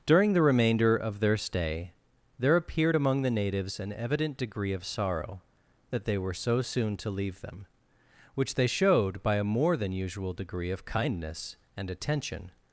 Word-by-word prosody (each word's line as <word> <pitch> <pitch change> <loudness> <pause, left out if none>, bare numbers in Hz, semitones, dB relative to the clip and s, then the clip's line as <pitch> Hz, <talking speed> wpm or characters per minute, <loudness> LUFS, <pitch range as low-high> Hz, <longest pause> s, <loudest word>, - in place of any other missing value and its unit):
During 195 +7 +7
the 175 - +5
remainder 115 -5 +5
of 110 -2 -4
their 110 0 +3
stay, 85 -3 -4 0.5
there 135 +6 +5
appeared 165 -1 +2
among 135 -3 +3
the 130 - +1
natives 100 -2 -2
an 100 +2 -6
evident 145 +6 -2
degree 100 -5 -4
of 95 -1 -6
sorrow 95 -3 -3 0.5
that - - -3
they 105 - 0
were 95 -1 -3
so 120 +7 0
soon 115 -4 -2
to 110 - -5
leave 100 -1 -5
them, 100 -5 -13 0.7
which 135 -1 -1
they 125 -2 +3
showed 120 - +3
by 105 -1 +2
a 105 - 0
more 145 +12 +2
than 100 -7 -3
usual 95 0 -5
degree 90 -1 -6
of 95 - -6
kindness 80 -1 -4 0.2
and 95 -2 -6
attention. 135 -5 -4
105 Hz, 175 wpm, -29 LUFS, 95-130 Hz, 0.7 s, During